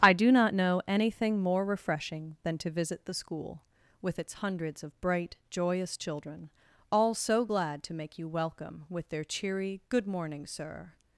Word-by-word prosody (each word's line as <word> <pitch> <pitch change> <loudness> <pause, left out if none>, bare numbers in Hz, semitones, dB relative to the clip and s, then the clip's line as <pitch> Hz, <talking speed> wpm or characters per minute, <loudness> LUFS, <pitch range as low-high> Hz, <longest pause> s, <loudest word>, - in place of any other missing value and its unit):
I 200 -2 +14
do 225 +7 +7
not 225 -6 +8
know 185 -1 +4
anything 215 +1 +2
more 185 +1 +3
refreshing 160 -5 -3
than 165 -1 -1
to 170 +3 -4
visit 170 +1 -3
the 185 - -7
school, 160 -4 -6 0.4
with 180 -2 -3
its 165 - -8
hundreds 170 -7 -4
of 150 +3 -14
bright, 180 -1 0
joyous 180 0 0
children, 150 -1 -8 0.4
all 225 +2 +6
so 225 +3 +3
glad 175 -10 -1
to 170 - -7
make 155 0 -9
you 165 -1 -7
welcome 160 -2 -5
with 170 -2 -6
their 155 -2 -4
cheery 195 +2 -3
"Good 245 -5 +2
morning, 160 -6 -5
sir!" - - -9
180 Hz, 170 wpm, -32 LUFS, 160-195 Hz, 0.4 s, I